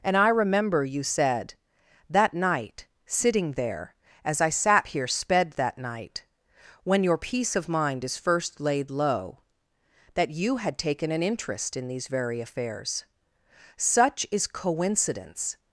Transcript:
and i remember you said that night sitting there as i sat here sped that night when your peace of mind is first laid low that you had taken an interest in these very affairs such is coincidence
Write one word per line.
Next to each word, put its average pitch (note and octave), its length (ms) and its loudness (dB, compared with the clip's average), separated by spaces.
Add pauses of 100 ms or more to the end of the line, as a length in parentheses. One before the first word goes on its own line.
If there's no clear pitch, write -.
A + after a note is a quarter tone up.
and F#3+ 140 2
i G3+ 120 6
remember G3+ 540 2
you C#3 200 -4
said C3 500 0 (560)
that G3 240 4
night E3 540 -2 (180)
sitting G#3 480 0
there G#2 420 -4 (280)
as D#3 180 -2
i D#3+ 80 4
sat G#3 380 4
here C3 200 -4
sped F3+ 460 2
that B2 240 -2
night A#2 480 -10 (580)
when F#3+ 200 4
your E3+ 140 4
peace - 380 -4
of E3+ 140 0
mind D3 340 0
is C3 140 -6
first - 420 0
laid C#3+ 320 0
low C3+ 500 -2 (760)
that F3 160 0
you F#3 280 -2
had F#3+ 200 -4
taken D#3 340 -2
an D#3+ 120 0
interest F#3+ 520 -4
in B2+ 120 -6
these B2+ 200 -8
very A#2+ 340 -2
affairs A2+ 640 -6 (720)
such - 540 2
is G3+ 160 -2
coincidence E3 1120 -2 (160)